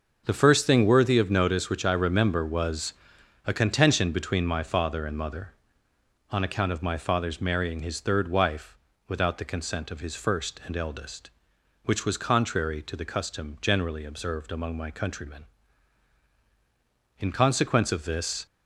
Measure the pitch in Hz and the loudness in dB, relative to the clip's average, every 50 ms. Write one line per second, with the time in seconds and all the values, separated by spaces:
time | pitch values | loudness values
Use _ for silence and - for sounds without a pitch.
0 | _ _ _ _ _ - 98 - - 143 147 - - - 139 123 107 98 120 131 | _ _ _ _ _ -4 2 6 8 8 8 6 6 4 6 6 8 8 6 6
1 | 127 117 127 117 107 92 98 95 90 90 92 90 - - 95 - - 95 92 87 | 6 6 4 4 4 4 4 4 4 4 2 0 0 -4 -4 -2 0 0 2 2
2 | 92 87 90 101 113 107 85 85 80 78 80 85 85 82 80 80 - - - _ | 2 2 4 4 2 4 2 0 -2 -2 -2 -2 -2 -2 -2 -4 -6 -10 -12 _
3 | _ - - - _ _ _ _ _ - 101 - 113 104 - - 156 151 135 - | _ -20 -20 -20 _ _ _ _ _ -6 0 2 0 2 4 6 6 6 6 4
4 | 98 87 80 90 - - 101 92 87 85 82 80 80 - - 92 82 80 76 80 | 0 0 0 -2 -2 0 0 0 0 0 -2 -2 -2 0 0 0 0 0 -2 -4
5 | 76 76 76 76 78 78 78 85 95 - _ _ _ _ _ _ _ _ _ _ | -6 -6 -4 -6 -6 -6 -6 -10 -12 -14 _ _ _ _ _ _ _ _ _ _
6 | _ _ _ _ _ _ - 101 95 92 - - 101 90 90 78 82 87 82 78 | _ _ _ _ _ _ -4 -2 -2 -2 0 -2 0 0 0 -2 -2 -4 -4 -2
7 | - - 92 87 85 85 80 - 95 90 87 90 90 85 82 80 78 85 80 - | 0 0 0 0 0 -2 -4 -2 -2 0 0 0 0 -2 -4 -6 -6 -6 -8 -4
8 | _ 104 98 101 95 82 87 95 95 82 76 76 - - - _ _ _ _ _ | _ 0 0 0 0 0 2 2 2 2 0 -6 -12 -16 -20 _ _ _ _ _
9 | _ - 95 - 92 87 85 - 98 - - 87 85 - - 82 78 - 85 76 | _ -8 -2 0 0 0 0 -4 -8 -6 -6 -6 -4 -4 -6 -6 -6 -8 -10 -8
10 | 87 82 - - - 110 101 82 - - - - - - 82 85 82 78 73 - | -8 -10 -10 -4 -2 -2 -2 -2 -4 -8 -12 -12 -12 -8 -6 -4 -4 -6 -8 -10
11 | - - - - - - _ _ _ _ _ _ _ _ _ _ _ - 107 - | -14 -14 -16 -18 -18 -20 _ _ _ _ _ _ _ _ _ _ _ -2 -2 0
12 | - 107 92 - - - 123 117 117 - - 92 80 80 78 78 76 - - 82 | 0 -4 -4 -4 0 2 2 2 2 0 -2 -2 -2 -2 -4 -6 -8 -10 -10 -10
13 | 85 - - 101 90 - - - 80 76 76 - - 107 101 98 87 85 78 78 | -10 -6 -6 -6 -6 -6 -10 -10 -10 -10 -10 -4 0 0 2 2 0 -2 -4 -8
14 | 76 73 73 - - 87 82 78 76 - 85 80 82 82 80 80 80 78 - - | -10 -12 -12 -8 -6 -6 -6 -6 -8 -8 -8 -6 -6 -6 -6 -6 -8 -8 -6 -4
15 | 107 92 - - 73 73 73 73 - _ _ _ _ _ _ _ _ _ _ _ | -4 -4 -4 -8 -12 -14 -14 -18 -20 _ _ _ _ _ _ _ _ _ _ _
16 | _ _ _ _ _ _ _ _ _ _ _ _ _ _ _ _ _ _ _ _ | _ _ _ _ _ _ _ _ _ _ _ _ _ _ _ _ _ _ _ _
17 | _ _ _ _ 101 95 87 - 127 135 131 - - - - 120 107 - 98 82 | _ _ _ _ -4 -4 2 4 4 4 4 0 0 2 2 2 2 2 -2 -4
18 | 73 85 80 82 82 - - - - _ _ _ _ | -4 -4 -4 -4 -4 -6 -8 -8 -10 _ _ _ _